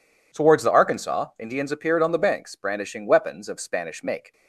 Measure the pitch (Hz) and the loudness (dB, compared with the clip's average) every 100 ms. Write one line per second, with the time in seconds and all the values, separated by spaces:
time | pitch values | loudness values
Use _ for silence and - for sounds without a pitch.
0 | _ _ _ - 156 156 113 139 185 107 | _ _ _ 2 4 6 6 4 4 0
1 | - 71 147 - 113 131 139 147 160 165 | -4 -4 -4 -10 -8 -6 -6 -4 0 0
2 | 160 170 196 104 - - 98 104 98 110 | 2 0 0 -2 -8 -10 -6 -6 -8 -10
3 | 104 156 - 76 107 87 - 92 87 - | 2 2 2 -10 -12 -12 -6 -6 -6 -8
4 | 90 101 _ _ | -6 -6 _ _